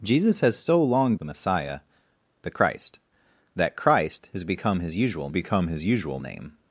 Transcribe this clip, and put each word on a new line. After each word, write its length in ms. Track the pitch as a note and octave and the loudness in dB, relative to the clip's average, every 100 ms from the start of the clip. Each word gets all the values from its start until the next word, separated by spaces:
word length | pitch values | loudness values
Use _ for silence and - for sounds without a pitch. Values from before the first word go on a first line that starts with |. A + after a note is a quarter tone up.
Jesus 380 | G2 C3+ A3 G3 | 2 2 4 4
has 160 | B2+ - | 2 2
so 240 | - E3+ | 2 2
long 340 | C#3+ B2 C3 G#2+ | 4 2 2 0
the 80 | D2+ | -4
Messiah('"' 540 | - G2 F2+ C#2+ C#2+ _ _ _ _ _ _ | -4 -2 0 -2 -8 _ _ _ _ _ _
the 60 | F2 | -12
Christ'') 480 | - F2 - - - _ _ _ _ _ - | 2 2 2 -12 -16 _ _ _ _ _ -2
that'' 200 | E2 - | -2 2
Christ" 460 | D3 C#3 D#2 - - | 4 4 2 -6 -12
has 140 | F#2+ E2+ | -8 -4
become 340 | F2+ A2+ F#2 | -2 0 -2
his 160 | E2+ E2+ | -2 -2
usual 320 | B2 D#2+ C#2+ | -2 -2 -4
become 360 | E2+ - G2+ E2+ | -6 0 0 0
his 160 | D#2+ | -2
usual 340 | F2 A#2+ D#2+ C2+ | 0 0 -2 -8
name. 400 | B1+ G1+ - - _ | -10 -12 -16 -20 _